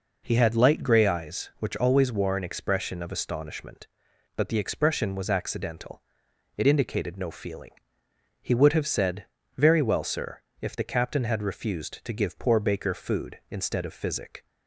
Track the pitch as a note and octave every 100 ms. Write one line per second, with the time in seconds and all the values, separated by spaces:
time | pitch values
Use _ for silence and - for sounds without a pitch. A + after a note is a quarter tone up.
0 | _ _ - A#2+ A#2 A2+ B2+ D#3+ C3 A2+
1 | G#2 F2 D#2 - - _ G#2+ - B2+ C3+
2 | C3 G#2+ G2 F#2+ F2+ - - F#2+ - F2
3 | F2 F#2 - E2 D#2 - B1 A1 - _
4 | _ _ _ - G2+ A2 G2 - D3+ -
5 | G2+ F#2+ F#2+ F#2+ - - F2 D#2+ - -
6 | _ _ _ _ _ - B2 D3 C3 G#2
7 | E2+ F#2 F2+ - F2+ D#2+ C#2 _ _ _
8 | _ _ _ _ - A#2+ D3 D#3 C#3+ -
9 | F#2 F#2+ - _ _ - D3+ E3 A#2 F2
10 | D#2 - C2+ - _ _ A2 - - B2
11 | B2 C#3 A2+ A2 G#2 - A2 F2 D2 -
12 | - G#2+ F#2+ - - A2+ G#2 G2+ G2 F2
13 | - G2 C2 - _ G2+ - G2 E2 -
14 | F#2+ D2 A1 - _ _